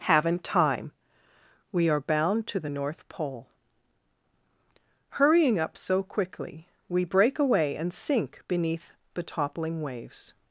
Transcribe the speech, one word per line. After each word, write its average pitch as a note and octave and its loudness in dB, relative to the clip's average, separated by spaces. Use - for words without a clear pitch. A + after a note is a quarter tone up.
"Haven't E3 2
time; D3 0
we E3+ 2
are D3 2
bound E3 0
to - -4
the D3+ -6
North C#3+ -6
Pole." C3+ -8
Hurrying C#4+ 4
up - -4
so F#3+ -2
quickly, F3+ -6
we F3+ 0
break G3 4
away F#3 2
and E3+ -4
sink - -2
beneath E3 -2
the E3+ -4
toppling D#3+ -4
waves. B2+ -8